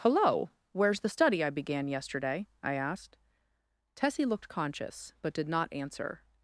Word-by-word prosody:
"Hello! 255 - +5 0.2
Where's 205 +1 +4
the 220 - +1
study 205 - +5
I 145 - +2
began 140 -1 -2
yesterday?" 140 +5 -2 0.2
I 140 - 0
asked. 140 +8 -4 0.8
Tessie 280 +2 +2
looked 220 -5 -1
conscious, 145 0 -5
but 160 - -3
did 155 -2 -2
not 165 +1 0
answer. 140 - -6
160 Hz, 150 wpm, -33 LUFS, 140-205 Hz, 0.8 s, Hello